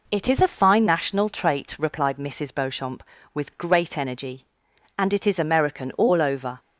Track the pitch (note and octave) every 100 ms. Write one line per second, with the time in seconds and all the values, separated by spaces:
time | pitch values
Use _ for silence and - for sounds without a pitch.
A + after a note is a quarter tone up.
0 | _ G#3 A3 C4 F#4 - F#3+ G#3+ G#3+ E3
1 | - G3+ G#3 - F3 C#3+ - - D3+ -
2 | C#3 C3+ C#3+ - C#3+ - C3+ - C3 B2+
3 | - - _ D3 C#3+ - E3+ F3 F3 D#3
4 | C3+ B2 C3 C3 _ _ _ _ _ -
5 | G3 G3+ G#3 F#3 D#3 D#3+ D3 - C3 -
6 | A#3+ F3 D3 C#3 B2 B2+ _